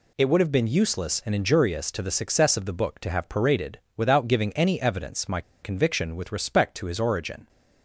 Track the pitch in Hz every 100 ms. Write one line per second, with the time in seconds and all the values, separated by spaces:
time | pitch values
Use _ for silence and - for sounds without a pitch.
0 | _ - 135 175 170 135 113 147 214 -
1 | 80 - 113 104 98 160 117 78 - -
2 | 92 - 107 - 151 - 98 87 101 -
3 | 90 87 - 104 123 127 71 - _ -
4 | 113 139 120 123 107 - 175 175 127 92
5 | - - - 90 - _ - 95 160 -
6 | 82 82 87 104 - 185 131 - 92 90
7 | 117 95 - - - _ _ _